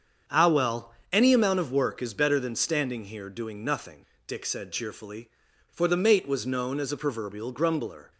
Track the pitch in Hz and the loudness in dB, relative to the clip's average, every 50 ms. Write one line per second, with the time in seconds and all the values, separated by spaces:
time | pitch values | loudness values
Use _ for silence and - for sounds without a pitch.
0 | _ _ _ _ _ _ 123 151 170 175 156 143 131 120 117 120 - - - - | _ _ _ _ _ _ 4 6 6 6 6 4 2 2 -2 -4 -8 -12 -20 -20
1 | _ _ - 202 247 262 254 233 214 196 190 185 165 123 127 139 131 110 101 - | _ _ 2 6 6 8 8 6 6 4 2 0 0 0 2 2 2 2 0 -4
2 | 127 117 104 92 147 147 143 139 123 123 117 - - - 160 151 143 127 123 117 | -6 -6 0 0 2 2 2 0 0 -2 -2 -4 -2 0 0 -2 0 -2 -4 -6
3 | 104 98 110 107 98 98 101 113 117 113 104 104 107 139 147 123 - - 78 73 | -8 -10 -10 -10 -10 -10 -8 -8 -8 -8 -8 -6 -4 -4 -4 -4 -4 -14 -18 -20
4 | - _ _ _ _ - 123 113 - - - 117 101 92 92 - 117 107 98 - | -20 _ _ _ _ -10 -10 -8 -6 -6 -6 -6 -8 -8 -8 -8 -8 -8 -10 -10
5 | 110 101 104 113 120 _ _ _ _ _ _ _ _ _ _ - 175 170 175 180 | -14 -12 -12 -12 -14 _ _ _ _ _ _ _ _ _ _ 0 2 2 2 2
6 | 190 220 220 190 - 139 139 120 107 127 131 127 123 127 135 147 143 127 143 139 | 4 4 4 4 4 0 -2 -2 -2 -2 -2 -2 -2 -2 -2 -4 -4 -4 -6 -2
7 | 147 147 117 113 107 101 98 104 110 127 123 135 160 165 165 151 127 98 85 73 | -4 -4 -2 -2 -6 -6 -6 -6 -8 -8 -2 0 0 0 2 0 -4 -6 -8 -12
8 | 73 - _ | -20 -20 _